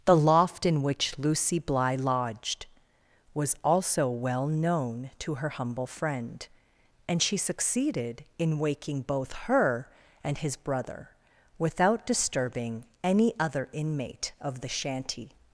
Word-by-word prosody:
The 185 - +10
loft 165 +4 +6
in 160 -5 +4
which 140 0 0
Lucy 155 +4 +3
Bligh 130 -5 +1
lodged 125 -4 -1 0.7
was 145 -1 +1
also 160 -3 +4
well 125 +2 -1
known 150 -6 -1
to 155 - -4
her 150 +2 -3
humble 125 -2 -5
friend, 130 -4 -5 0.6
and 175 -1 +1
she 200 +5 +4
succeeded 180 - 0
in 160 -2 +1
waking 145 -1 -2
both 135 0 -3
her 230 - +2 0.3
and 145 - -2
his 150 -4 -3
brother 130 -5 -5 0.5
without 180 +7 +3
disturbing 125 - 0 0.2
any 215 +5 +5
other 145 -4 -1
inmate 150 -5 -4
of 130 -3 -7
the 130 - -7
shanty. 130 0 -4
145 Hz, 125 wpm, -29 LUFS, 130-165 Hz, 0.7 s, The